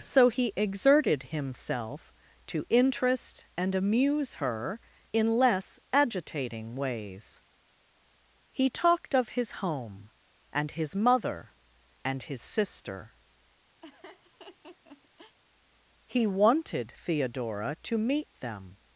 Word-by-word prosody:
So 255 -2 +7
he 245 -1 0
exerted 205 - +4
himself 130 -2 -5 0.4
to - - -3
interest 250 0 +2
and 185 +2 -1
amuse 255 +9 +2
her 135 - -3 0.3
in 225 +1 +3
less 240 -7 +2
agitating 140 - 0
ways. 110 -7 -5 1.1
He 265 -1 +2
talked 345 +3 +2
of 255 -4 +3
his 245 -3 -1
home 115 - -6 0.4
and 150 0 -1
his 160 0 -4
mother 220 - +2 0.5
and 135 -1 -2
his 135 -5 -8
sister. 210 - -2 2.9
He 240 -3 +1
wanted 205 - +3
Theodora 125 - -3
to 230 - -1
meet 275 +8 0
them. 100 -6 -10
190 Hz, 95 wpm, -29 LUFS, -, 2.9 s, So